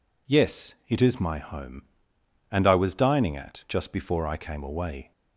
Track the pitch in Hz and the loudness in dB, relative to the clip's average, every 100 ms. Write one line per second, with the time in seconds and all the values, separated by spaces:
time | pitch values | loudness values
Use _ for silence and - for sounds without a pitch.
0 | _ _ - 147 127 - - - _ 113 | _ _ 2 4 4 -2 -10 -14 _ 2
1 | 123 113 85 78 - 76 65 65 _ _ | 2 2 -4 -4 -8 -12 -12 -16 _ _
2 | _ _ _ _ _ 98 95 92 95 90 | _ _ _ _ _ 4 6 6 4 2
3 | 131 147 95 71 - - - 92 - 95 | 2 2 0 -4 -12 -20 -6 -4 -4 -8
4 | - 85 78 76 - 76 69 78 87 69 | -4 -2 -2 -6 -8 -10 -8 -8 -8 -10
5 | - _ _ | -16 _ _